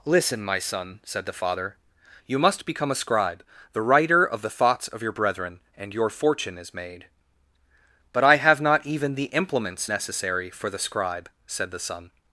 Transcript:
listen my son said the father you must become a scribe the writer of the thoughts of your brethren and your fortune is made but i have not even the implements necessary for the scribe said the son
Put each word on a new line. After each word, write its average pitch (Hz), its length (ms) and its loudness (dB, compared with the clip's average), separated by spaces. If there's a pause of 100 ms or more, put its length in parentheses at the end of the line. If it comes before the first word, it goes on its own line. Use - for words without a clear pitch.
listen 151 360 2
my 95 160 -2
son 92 460 -6
said 98 220 -6
the 95 80 -6
father 92 440 -4 (480)
you 131 140 -2
must - 260 2
become 151 240 -4
a 135 60 -2
scribe 95 480 0 (300)
the 110 80 -2
writer 156 420 6
of 113 180 -2
the 110 80 -6
thoughts 123 380 2
of 110 140 -10
your 113 100 -4
brethren 92 480 -2 (180)
and 98 160 -12
your 110 160 0
fortune 123 480 0
is 87 160 -16
made 90 320 -14 (1080)
but 123 100 4
i 147 140 10
have 151 220 6
not 151 260 2
even 143 300 -4
the 139 100 -2
implements 123 640 -2
necessary 92 640 -4
for 101 200 -6
the 95 80 -8
scribe 90 500 -4 (180)
said 92 240 -6
the 90 80 -10
son 87 320 -10 (220)